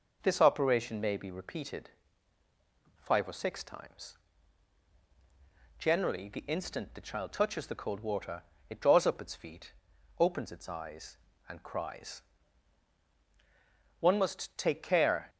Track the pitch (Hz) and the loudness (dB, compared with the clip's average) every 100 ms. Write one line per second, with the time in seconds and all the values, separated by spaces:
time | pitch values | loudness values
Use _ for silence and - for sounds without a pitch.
0 | _ _ 185 - 156 143 135 120 117 107 | _ _ 0 8 6 8 4 4 2 -2
1 | 104 101 98 90 - 165 143 78 - _ | -2 -2 -4 -8 -8 -8 -6 -10 -10 _
2 | _ _ _ _ _ _ _ _ _ _ | _ _ _ _ _ _ _ _ _ _
3 | - 107 95 - 190 - - - - - | 2 2 2 -4 -4 -4 -12 -14 -16 -18
4 | - - _ _ _ _ _ _ _ _ | -18 -18 _ _ _ _ _ _ _ _
5 | _ _ _ _ - _ - - 160 170 | _ _ _ _ -20 _ -20 -2 2 2
6 | 175 92 101 - - 165 180 131 95 - | 2 -2 -6 -10 -4 -4 -4 -6 -8 -10
7 | - 107 92 - 214 - - 110 - 101 | -8 -6 -6 0 0 0 -6 -6 -6 -6
8 | 110 101 - 85 _ _ - - 143 170 | -4 -4 -4 -12 _ _ -14 0 6 6
9 | 170 - 85 - 165 160 - - _ _ | 4 -2 -10 -12 -12 -14 -18 -20 _ _
10 | - - 175 180 110 87 - 82 80 78 | -20 0 0 0 -8 -10 -8 -8 -8 -12
11 | - - _ _ - 87 - 98 82 50 | -16 -20 _ _ -16 -14 -6 -4 -4 -8
12 | - - _ _ _ _ _ _ _ _ | -14 -16 _ _ _ _ _ _ _ _
13 | _ _ _ _ _ _ _ _ _ _ | _ _ _ _ _ _ _ _ _ _
14 | 170 208 185 - - - 175 143 - 175 | 4 6 2 -2 -12 -2 0 0 2 4
15 | 135 87 - | 4 2 -2